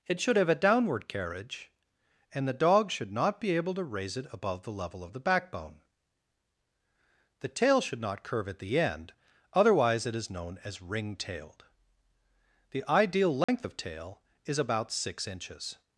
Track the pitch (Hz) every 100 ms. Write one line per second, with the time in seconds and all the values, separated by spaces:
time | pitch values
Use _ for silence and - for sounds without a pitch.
0 | - 175 - 208 165 156 190 233 226 117
1 | - 101 87 87 117 - - _ _ _
2 | _ _ _ 139 135 123 160 202 202 -
3 | 104 107 170 202 208 170 170 185 165 101
4 | 95 123 - - 101 92 120 101 87 92
5 | 87 123 185 185 180 90 78 76 _ _
6 | _ _ _ _ _ _ _ _ _ _
7 | _ _ _ _ 131 - 254 269 - 120
8 | 110 101 - 117 98 92 95 139 156 80
9 | 80 _ _ _ _ 180 220 180 117 113
10 | 123 113 107 90 87 92 104 90 90 107
11 | 104 101 - 85 76 - - _ _ _
12 | _ _ _ _ _ _ _ 135 139 160
13 | 208 190 185 131 170 254 95 - 90 78
14 | 85 101 _ _ - 143 120 113 117 -
15 | - 87 - 92 - 78 - - _